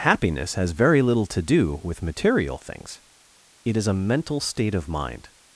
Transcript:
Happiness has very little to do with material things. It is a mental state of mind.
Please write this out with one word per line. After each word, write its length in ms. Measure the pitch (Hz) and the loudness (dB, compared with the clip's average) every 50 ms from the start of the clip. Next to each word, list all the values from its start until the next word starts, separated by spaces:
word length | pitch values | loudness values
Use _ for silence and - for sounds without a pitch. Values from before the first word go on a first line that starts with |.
Happiness 540 | - 151 208 - - 92 78 65 71 - - | 4 2 2 4 2 0 0 0 -4 -4 -2
has 160 | - 92 90 | -2 -2 -2
very 320 | 82 - 117 151 165 139 127 | 2 2 4 6 6 4 4
little 240 | 123 120 117 104 | 4 2 2 0
to 160 | - - 95 82 | 0 -2 -4 0
do 360 | 85 147 175 110 78 73 69 - | 2 2 4 4 2 -2 -4 -6
with 180 | 87 85 - | -6 -6 -4
material 560 | - 82 - - - 208 254 226 87 69 65 | -6 -6 -4 0 0 2 2 2 -2 -2 -6
things. 460 | - - - - 50 50 - - - _ _ _ _ _ _ _ _ _ _ _ _ _ | -10 -10 -14 -14 -14 -14 -16 -18 -18 _ _ _ _ _ _ _ _ _ _ _ _ _
It 140 | 120 107 | 0 0
is 80 | 113 101 | 2 2
a 80 | 107 95 | 2 0
mental 460 | 95 95 104 120 151 160 - 151 143 | 2 2 0 0 0 0 -2 -4 -4
state 340 | - - - - 117 107 104 | -4 -4 -2 -2 -2 0 0
of 140 | 92 76 | -2 -4
mind. 420 | 78 80 73 69 62 57 - - - _ _ _ _ _ | -2 -4 -4 -4 -6 -8 -12 -16 -20 _ _ _ _ _